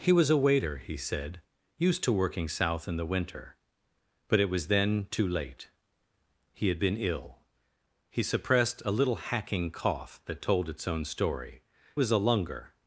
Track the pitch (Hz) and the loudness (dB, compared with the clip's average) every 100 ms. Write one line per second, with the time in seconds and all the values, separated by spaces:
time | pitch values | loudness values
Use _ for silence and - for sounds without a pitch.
0 | - 180 143 151 139 139 82 69 - 73 | 6 4 6 6 6 4 0 -6 -6 -8
1 | - 78 73 87 _ _ _ _ 175 - | -4 -4 -4 -10 _ _ _ _ 2 2
2 | - 101 92 90 80 - 85 82 - 82 | 2 2 2 0 -4 0 0 0 -2 -4
3 | 82 92 87 - - - _ _ _ _ | 0 0 -2 -8 -16 -20 _ _ _ _
4 | _ _ _ 104 98 90 80 101 104 107 | _ _ _ 2 2 0 2 2 2 0
5 | 98 - 95 87 67 67 - _ _ _ | -2 -2 0 0 -4 -12 -20 _ _ _
6 | _ _ _ _ _ - 101 85 95 107 | _ _ _ _ _ -2 0 2 0 0
7 | 101 73 62 - _ _ _ _ _ _ | -2 -4 -8 -20 _ _ _ _ _ _
8 | _ - 110 117 - 127 120 - 110 107 | _ -4 -2 -4 2 2 2 -2 -2 0
9 | 131 104 - 117 - 98 85 - 107 76 | 0 -2 -4 -6 -2 -2 -2 -2 -2 -2
10 | - - - 80 - 95 82 78 - 80 | -8 -14 -12 -6 0 0 0 -6 -4 -4
11 | 78 - 90 67 62 - _ _ _ - | -4 -2 -2 -2 -10 -18 _ _ _ -4
12 | 117 110 107 117 80 64 - _ | 2 2 4 2 -2 -8 -14 _